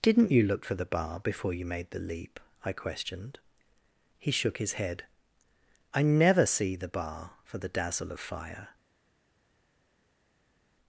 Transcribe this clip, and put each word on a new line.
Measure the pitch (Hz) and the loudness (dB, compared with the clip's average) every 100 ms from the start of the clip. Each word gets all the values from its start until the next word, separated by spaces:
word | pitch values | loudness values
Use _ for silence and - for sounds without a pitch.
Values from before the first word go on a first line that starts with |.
"Didn't | 220 226 214 | 6 6 8
you | 131 | 6
look | 104 98 | 6 0
for | - | -4
the | 92 | -6
bar | 90 87 80 85 | -2 -2 -2 -6
before | - - 98 | -6 -4 -6
you | 87 | -4
made | 87 87 87 | -6 -8 -8
the | 92 | -10
leap?" | 87 82 85 - _ _ | -8 -10 -12 -18 _ _
I | 95 | -8
questioned. | - 90 - - 92 113 - _ _ _ _ _ _ _ _ | -6 -8 -8 -10 -10 -12 -16 _ _ _ _ _ _ _ _
He | 151 | -4
shook | 127 117 - | 0 -2 -2
his | 107 | -6
head. | - 95 87 - _ _ _ _ _ _ _ _ | -4 -6 -6 -12 _ _ _ _ _ _ _ _
"I | 139 | 0
never | 151 151 170 185 | 4 6 8 6
see | 120 - 98 | 4 2 -2
the | 92 90 | -2 -4
bar | 92 80 78 85 - | -4 -6 -8 -12 -18
for | _ - | _ -10
the | 87 | -4
dazzle | 92 87 - 85 | -4 -2 -4 -6
of | 82 | -8
fire. | - 85 80 85 104 _ _ _ _ _ _ _ _ _ _ _ _ _ _ _ _ _ _ _ _ _ | -8 -8 -8 -12 -16 _ _ _ _ _ _ _ _ _ _ _ _ _ _ _ _ _ _ _ _ _